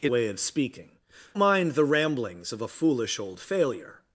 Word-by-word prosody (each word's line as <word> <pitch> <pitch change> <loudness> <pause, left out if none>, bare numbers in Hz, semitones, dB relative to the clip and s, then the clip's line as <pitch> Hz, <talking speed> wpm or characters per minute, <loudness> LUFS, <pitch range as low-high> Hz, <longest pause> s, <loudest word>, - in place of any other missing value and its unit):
"It 145 - +1
way 120 -4 +2
of 100 -3 -7
speaking. 135 +2 -3 0.5
Mind 195 -6 +4
the 155 +2 +5
ramblings 145 - 0
of 115 - -9
a 115 - -5
foolish 140 -9 0
old 95 -3 -10
failure." - - -2
130 Hz, 175 wpm, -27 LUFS, 110-155 Hz, 0.5 s, the